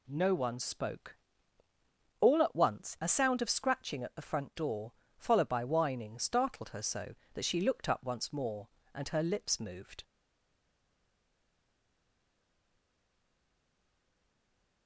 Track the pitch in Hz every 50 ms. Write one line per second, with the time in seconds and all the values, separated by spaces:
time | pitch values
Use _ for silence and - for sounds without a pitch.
0 | _ - 139 156 180 196 190 156 127 120 117 123 - - - _ 131 107 110 -
1 | _ - - _ _ _ _ _ _ _ _ _ _ _ _ _ _ _ _ _
2 | _ _ _ _ 220 240 285 330 294 - - 160 170 117 104 - - - - -
3 | - 175 - - 269 262 254 233 240 - - - - 262 254 - - - - 127
4 | 123 - _ - 139 - - 143 139 - _ - 160 139 113 104 107 120 _ _
5 | _ _ _ _ - - 233 202 151 - 127 120 120 127 156 165 160 143 131 123
6 | 110 107 110 117 - - - 247 262 254 - - 110 - - 107 110 - - 104
7 | 95 - - _ _ _ - - - - - 170 190 254 - - - 156 - -
8 | - 127 123 113 - - - 143 131 113 107 104 101 _ _ _ _ _ - -
9 | 139 - - 156 160 170 196 202 _ - - - 113 95 90 90 98 - - -
10 | - _ _ _ _ _ _ _ _ _ _ _ _ _ _ _ _ _ _ _
11 | _ _ _ _ _ _ _ _ _ _ _ _ _ _ _ _ _ _ _ _
12 | _ _ _ _ _ _ _ _ _ _ _ _ _ _ _ _ _ _ _ _
13 | _ _ _ _ _ _ _ _ _ _ _ _ _ _ _ _ _ _ _ _
14 | _ _ _ _ _ _ _ _ _ _ _ _ _ _ _ _ _